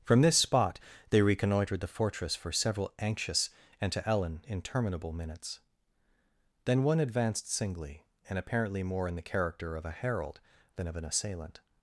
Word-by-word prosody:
From 120 0 +7
this 160 +1 +8
spot 115 - +5 0.3
they 110 - +7
reconnoitred 100 -1 +3
the - - -4
fortress 110 -3 -2
for - - -9
several 105 -3 +1
anxious, 105 -1 +1 0.3
and - - -1
to - - -3
Ellen, 90 -7 0
interminable 95 - -3
minutes. 80 0 -8 1.1
Then 125 +1 +4
one 155 +3 +4
advanced 115 -7 0
singly, 80 -7 -4 0.2
and 95 - -4
apparently 100 +1 -1
more 95 0 -2
in 85 - -5
the 85 - -7
character 85 -2 -3
of 80 - -8
a 80 - -6
herald 120 +8 -4 0.4
than 95 - -5
of 80 - -8
an 85 -1 -7
assailant. 85 +1 -3
95 Hz, 160 wpm, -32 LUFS, 85-110 Hz, 1.1 s, this